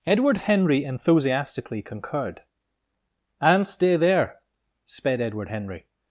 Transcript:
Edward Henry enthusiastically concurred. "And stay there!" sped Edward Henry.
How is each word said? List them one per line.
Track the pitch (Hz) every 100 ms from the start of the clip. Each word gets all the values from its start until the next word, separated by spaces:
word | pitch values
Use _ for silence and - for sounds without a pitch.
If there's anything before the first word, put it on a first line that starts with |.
Edward | - 208 277 247
Henry | - 202 180 143
enthusiastically | 143 127 - 165 135 131 143 - - 110
concurred. | - 107 - 147 113 - _ _ _ _ _ _ _ _ _ _
"And | 147 190 196
stay | - 180 170
there!" | 170 185 127 - _ _ _ _
sped | - - 139 123
Edward | 117 107 95
Henry. | 107 98 87 _ _ _